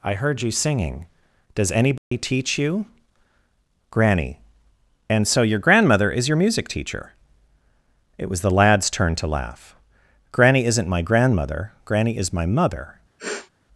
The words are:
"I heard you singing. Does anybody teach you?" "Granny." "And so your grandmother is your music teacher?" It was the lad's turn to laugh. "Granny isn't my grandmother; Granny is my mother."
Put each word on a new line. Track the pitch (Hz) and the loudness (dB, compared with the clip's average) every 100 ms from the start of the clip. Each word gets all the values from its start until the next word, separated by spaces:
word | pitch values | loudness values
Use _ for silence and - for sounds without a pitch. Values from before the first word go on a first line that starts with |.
"I | - | -4
heard | 101 143 131 | -4 -4 -4
you | 120 | -4
singing. | - 151 139 78 62 87 _ _ _ _ | -2 -2 -2 -4 -8 -16 _ _ _ _
Does | - 98 | -4 -2
anybody | 113 131 131 _ 123 | 2 0 -2 _ -8
teach | - 131 127 - | -4 -4 -2 -4
you?" | 147 190 208 _ _ _ _ _ _ _ _ _ _ | -2 -4 -6 _ _ _ _ _ _ _ _ _ _
"Granny." | 113 110 92 65 69 _ _ _ _ _ _ - | 2 2 2 -2 -10 _ _ _ _ _ _ -2
"And | 110 104 | 0 2
so | 135 | 2
your | 113 107 | 2 0
grandmother | 165 214 190 101 104 | 4 4 6 4 2
is | 95 127 | 0 -2
your | 156 | 0
music | 202 208 - | 0 -2 -6
teacher?" | - - - - _ _ _ _ _ _ _ _ _ _ - | -10 -8 -10 -14 _ _ _ _ _ _ _ _ _ _ -12
It | 185 | -6
was | 92 | -2
the | 101 | 0
lad's | 95 101 104 - | 4 6 4 0
turn | - 87 85 | -2 -2 0
to | 80 | -4
laugh. | 76 60 - - _ _ _ _ _ _ | -4 -6 -14 -20 _ _ _ _ _ _
"Granny | - 123 135 | 4 4 4
isn't | 120 113 90 | 2 0 0
my | 90 | -2
grandmother; | 87 113 127 95 69 78 101 _ | 2 2 4 2 -2 -6 -10 _
Granny | - 107 113 113 | -4 0 0 -2
is | 90 | -4
my | 90 | -2
mother." | 82 120 160 73 67 - _ _ - - - _ _ | -2 0 -2 -4 -14 -20 _ _ -10 -10 -12 _ _